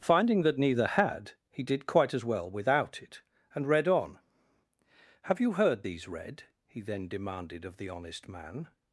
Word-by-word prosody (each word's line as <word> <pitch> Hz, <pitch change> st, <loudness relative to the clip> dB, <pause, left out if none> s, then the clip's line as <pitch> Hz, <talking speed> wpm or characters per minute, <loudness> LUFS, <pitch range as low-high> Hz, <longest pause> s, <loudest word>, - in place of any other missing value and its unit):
Finding 190 Hz, +4 st, +5 dB
that 155 Hz, -4 st, +2 dB
neither 130 Hz, -4 st, +3 dB
had, -, -, 0 dB, 0.2 s
he -, -, -8 dB
did 135 Hz, +1 st, -3 dB
quite 165 Hz, -3 st, +3 dB
as 125 Hz, -2 st, -4 dB
well 105 Hz, -7 st, -3 dB
without 100 Hz, +1 st, 0 dB
it, -, -, -19 dB, 0.3 s
and 145 Hz, -1 st, -5 dB
read 155 Hz, +3 st, +4 dB
on. 185 Hz, -, +2 dB, 1.1 s
'Have -, -, -1 dB
you 245 Hz, -2 st, +2 dB
heard 200 Hz, -, +2 dB
these 85 Hz, -4 st, -9 dB
read?' -, -, -12 dB, 0.2 s
he 115 Hz, -, -12 dB
then 100 Hz, -3 st, -8 dB
demanded 95 Hz, -3 st, -9 dB
of 95 Hz, 0 st, -13 dB
the 100 Hz, -, -9 dB
honest 85 Hz, +1 st, -12 dB
man. 100 Hz, -, -12 dB
115 Hz, 175 wpm, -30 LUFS, 95-155 Hz, 1.1 s, Finding